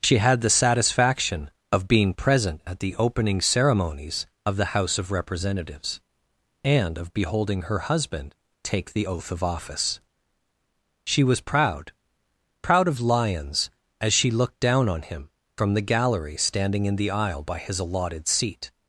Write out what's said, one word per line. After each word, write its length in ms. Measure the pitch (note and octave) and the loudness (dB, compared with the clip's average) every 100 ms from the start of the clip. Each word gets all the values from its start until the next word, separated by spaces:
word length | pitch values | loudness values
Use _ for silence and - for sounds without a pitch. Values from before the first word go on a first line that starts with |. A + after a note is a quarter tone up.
She 140 | - A#2 | 4 4
had 240 | A#2 B2+ | 4 2
the 80 | A2+ | 2
satisfaction 1000 | - B2 A#2+ A2+ - B2 C3 - E2 D2+ _ _ | 4 4 2 2 4 2 2 -4 -4 -8 _ _
of 160 | G2+ F#2 | -2 4
being 260 | A2+ G2 | 4 4
present 500 | F2+ - C3+ G2 D#2 | 0 2 2 2 -6
at 140 | - F#2 | -10 -6
the 160 | G2 | -6
opening 460 | - A#2+ - G#2+ F#2+ | 0 -2 0 0 2
ceremonies 840 | - B2 C#3 A2 E2+ D2 D2+ - - _ | 0 2 4 2 0 -6 -8 -8 -10 _
of 120 | - G2 | -4 0
the 100 | G2+ | 0
House 300 | G#2 F#2 - | 0 0 -2
of 140 | F2+ | -2
Representatives, 880 | F#2+ - F2 F#2+ G2 D#2 C#2+ - - _ _ _ _ _ _ | -4 -2 -4 -2 -4 -6 -10 -10 -10 _ _ _ _ _ _
and 360 | C3+ C#3+ F2+ E2 | 2 2 2 -4
of 140 | E2+ | -6
beholding 500 | - G2+ A2 G#2 G2 | -2 0 0 0 -2
her 160 | E2+ G#2 | -2 -4
husband 560 | - D#3+ C#3+ D#2 C#2 _ _ _ | 0 -2 -2 -8 -10 _ _ _
take 300 | - G2 - | -4 -4 -2
the 140 | G#2+ | -4
oath 260 | F#2+ E2+ - | -2 -4 -6
of 120 | F2 | -2
office. 580 | F2+ E2+ - E2+ - - _ _ _ _ _ _ _ _ _ _ | -2 -2 -8 -6 -6 -6 _ _ _ _ _ _ _ _ _ _
She 180 | - - | -2 2
was 180 | C3 B2 | 4 2
proud 520 | - D3 C#3+ D2+ - _ _ _ _ _ _ _ | 0 0 0 -2 -12 _ _ _ _ _ _ _
proud 260 | - F3 F3+ | 2 4 4
of 120 | C3 | 2
Lyons 720 | A#2+ A#2+ A2+ E2+ C#2+ D2+ - _ _ _ | 2 2 2 -2 -4 -4 -6 _ _ _
as 100 | A2 | 0
she 200 | - B2+ | 2 2
looked 280 | A2+ B2 _ | 2 0 _
down 300 | B2 B2+ A#2 | 2 2 2
on 140 | E2 | -2
him 260 | - D#2+ C#2+ _ _ | -6 -12 -12 _ _
from 200 | - G#2 | -2 2
the 80 | G#2 | 2
gallery 520 | G2+ A#2 B2+ G2+ D2+ | 2 2 2 0 -4
standing 520 | D2+ - G2 G2 G2+ G2+ | -4 -2 0 0 0 0
in 80 | |
the 160 | G2+ G2+ | 0 0
aisle 320 | G2+ G#2 D2 | 0 -2 -4
by 160 | D#2 E2+ | -6 -8
his 200 | - F#2 | -6 -6
allotted 480 | F2 F#2 F2 D#2+ - | -4 -2 -4 -4 -2
seat. 440 | - A2+ - - _ | -2 -2 -6 -16 _